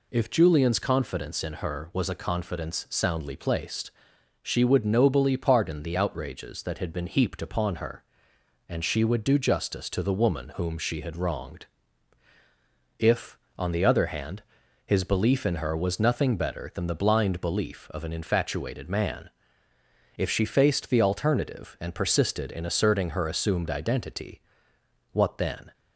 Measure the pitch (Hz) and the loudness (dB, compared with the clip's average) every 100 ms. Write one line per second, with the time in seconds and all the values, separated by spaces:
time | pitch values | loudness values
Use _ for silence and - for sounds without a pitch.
0 | _ 120 110 - 180 160 131 117 - 131 | _ -2 0 6 6 8 4 2 2 2
1 | - 87 76 - 82 76 78 73 82 92 | 2 -4 -4 -6 -6 -4 -6 -6 -4 -2
2 | 90 90 - 87 - 82 80 - - - | -2 -4 -2 -2 -2 -6 -6 -8 -8 -2
3 | 92 82 71 69 - 90 - - - _ | -2 -2 -4 -6 -2 -2 -4 -12 -12 _
4 | _ _ _ _ - 120 123 131 104 113 | _ _ _ _ -4 2 4 4 4 4
5 | 139 139 135 131 - 123 85 76 80 87 | 4 4 2 0 4 2 2 -4 -4 0
6 | 101 - 73 64 60 - - 85 87 90 | 0 -2 -8 -8 -12 -8 -6 -4 -4 -4
7 | 90 135 127 - - - 107 85 69 - | -2 2 2 0 -6 -2 -2 -2 -8 -10
8 | _ _ _ _ _ _ - 85 - 113 | _ _ _ _ _ _ -10 -6 -2 2
9 | 110 117 107 139 123 90 - 65 - - | 2 2 2 2 4 0 -2 -10 -6 -2
10 | 90 95 113 73 65 - 85 80 - 80 | 0 2 2 0 -6 -4 -4 -2 -4 -6
11 | 82 82 90 69 - - - _ _ _ | -6 -4 -2 -2 -8 -14 -20 _ _ _
12 | _ _ _ _ _ _ _ _ _ _ | _ _ _ _ _ _ _ _ _ _
13 | 110 117 - - _ - 87 85 98 120 | 4 4 -2 -20 _ -4 -2 2 4 4
14 | 82 78 71 101 _ _ _ _ - 98 | 0 -4 -8 -10 _ _ _ _ 0 0
15 | 92 95 113 131 98 82 78 80 90 90 | 2 2 4 2 0 -2 -2 -2 -2 2
16 | 110 - 135 95 76 64 62 - 85 82 | 0 2 0 0 -2 -4 -8 -6 -4 0
17 | 101 110 101 82 85 95 90 - - 78 | 2 4 2 0 -2 -2 -4 -10 -10 -8
18 | 80 82 - 101 - 90 65 64 71 101 | -6 -6 -2 -2 0 -4 -6 -8 -4 -2
19 | 95 62 78 _ _ _ _ _ _ _ | -2 -4 -14 _ _ _ _ _ _ _
20 | _ - 95 - 110 - 143 135 - 120 | _ -4 -2 0 2 4 4 2 0 2
21 | 101 98 151 131 - - - - 90 - | 4 2 0 0 -2 -8 -16 -8 -8 -4
22 | 98 - 127 - 69 - 85 - 107 98 | 0 2 2 -2 -6 -6 -4 2 2 2
23 | 87 85 82 85 - 90 80 73 76 127 | 0 -2 -2 0 0 0 0 -2 0 -2
24 | - - 50 - _ _ _ _ _ _ | -2 -10 -12 -14 _ _ _ _ _ _
25 | _ 104 101 - 85 62 - _ _ | _ 0 0 2 -2 -2 -14 _ _